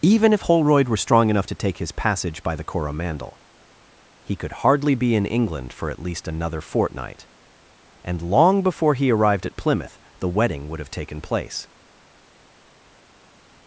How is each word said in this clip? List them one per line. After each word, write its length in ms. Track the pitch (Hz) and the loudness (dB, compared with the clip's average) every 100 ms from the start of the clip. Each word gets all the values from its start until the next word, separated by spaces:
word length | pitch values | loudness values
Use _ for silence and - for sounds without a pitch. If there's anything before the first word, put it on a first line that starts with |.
Even 300 | 175 214 220 | 4 6 4
if 80 | 208 | 4
Holroyd 480 | - 170 147 143 131 | 4 4 6 4 4
were 80 | 110 | 0
strong 320 | - 117 110 | 4 4 4
enough 160 | 104 | 2
to 120 | - 98 | -2 -2
take 200 | 101 90 | -4 -2
his 160 | 85 | -6
passage 500 | - 110 98 90 78 | -2 -2 -2 -4 -6
by 140 | 87 78 | -6 -6
the 80 | |
'Coromandel,' 760 | 78 90 73 76 87 76 62 - _ _ _ _ _ _ _ _ | -4 -4 -4 -4 -6 -6 -10 -16 _ _ _ _ _ _ _ _
he 100 | - | -8
could 300 | 98 80 - | -6 -6 0
hardly 300 | 120 143 143 | 2 2 2
be 200 | 131 123 | 2 2
in 120 | 110 101 | 2 2
England 480 | 120 110 78 64 | 0 0 -2 -8
for 160 | - 80 | -6 -6
at 100 | - | -4
least 260 | 90 85 - | -6 -6 -6
another 360 | 80 82 78 | -4 -4 -6
fortnight, 680 | - 120 95 67 55 50 - _ _ _ _ _ _ _ | -2 0 0 -2 -12 -14 -20 _ _ _ _ _ _ _
and 200 | 90 87 | -8 -6
long 420 | 85 104 170 196 | 0 4 4 4
before 300 | 185 - 156 | 0 0 0
he 180 | 131 135 | 2 2
arrived 340 | 110 107 101 - | 4 2 2 -4
at 120 | - | -4
Plymouth 420 | 156 110 64 - - - | -2 -2 -4 -16 -20 -6
the 100 | 92 | -2
wedding 400 | 90 113 73 73 | 0 0 -2 -8
would 100 | 80 | -10
have 100 | 73 | -8
taken 300 | - 76 76 | -10 -8 -10
place. 480 | - 104 57 - - _ _ _ _ _ _ _ _ _ _ _ _ _ _ _ _ _ _ - | -6 -6 -6 -12 -14 _ _ _ _ _ _ _ _ _ _ _ _ _ _ _ _ _ _ -20